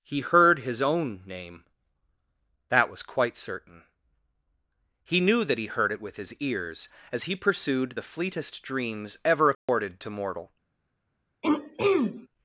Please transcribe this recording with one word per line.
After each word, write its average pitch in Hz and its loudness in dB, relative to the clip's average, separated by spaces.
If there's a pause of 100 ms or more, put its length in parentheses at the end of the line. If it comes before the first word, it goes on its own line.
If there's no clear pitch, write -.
He 143 -6
heard 170 6
his 120 -4
own 139 0
name: 90 -12 (1040)
that 123 4
was 95 -14
quite 123 0
certain. 87 -12 (1200)
He 175 0
knew 214 4
that 135 0
he 113 -6
heard 104 0
it 104 -6
with 104 -10
his 98 -10
ears, 95 -4 (240)
as 123 -4
he 180 -4
pursued 131 0
the 110 -6
fleetest - -8
dreams 110 -6
ever 156 6
accorded 104 0
to 107 -8
mortal. 95 -6 (1900)